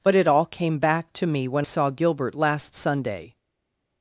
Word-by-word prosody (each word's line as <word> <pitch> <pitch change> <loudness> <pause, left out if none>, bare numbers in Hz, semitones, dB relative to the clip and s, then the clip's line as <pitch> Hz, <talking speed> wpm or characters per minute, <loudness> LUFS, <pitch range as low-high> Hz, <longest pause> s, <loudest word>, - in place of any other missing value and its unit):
But 195 -1 +5
it 190 -3 +5
all 150 +2 +5
came 165 -4 -3
back 160 +1 +1
to 185 - -2
me 140 -5 -1
when 145 +2 -1
saw 145 -1 0
Gilbert 140 -3 -1
last 150 -1 -1
Sunday." 135 - -4
150 Hz, 180 wpm, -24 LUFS, 140-165 Hz, -, But